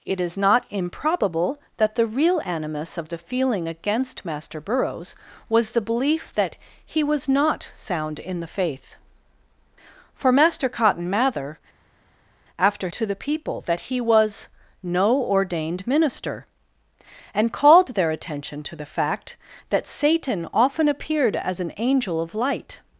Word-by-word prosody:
It 190 - -3
is 175 -1 -2
not 200 +5 +4
improbable 200 - -1 0.2
that 215 -1 +2
the 230 -1 +3
real 315 +9 +2
animus 155 -1 -5
of 160 -2 -6
the 170 -1 -6
feeling 245 -2 -1
against 210 +10 -3
Master 155 -1 -6
Burroughs 230 - -3 0.3
was 225 -1 +2
the 235 - +1
belief 255 +9 -1
that - - -1 0.3
he 310 - -1
was 295 -1 -1
not 285 +3 +2
sound 155 -5 -4
in 180 0 -6
the 170 - -6
faith; 165 -6 -4 1.2
for 260 - +3
Master 300 0 +4
Cotton 210 -8 +1
Mather, 195 - -1 1.0
after 195 -1 +2
to 225 - -2
the 200 -1 -3
people 305 +6 -4
that 170 0 -1
he 255 -1 -3
was 220 -3 +3 0.4
"no 195 +9 +3
ordained 185 -4 -1
minister," 295 +2 0 0.9
and 220 +2 +2
called 300 - +7
their 165 -4 +2
attention 150 -2 -6
to 165 +3 -7
the 150 -1 -9
fact - - -3 0.3
that - - +1
Satan 290 - +1
often 275 +6 +3
appeared 290 -3 +1
as 185 0 -3
an 175 -2 -4
angel 230 -8 +1
of 165 +5 -6
light. 260 +5 -3
215 Hz, 145 wpm, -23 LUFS, 170-265 Hz, 1.2 s, called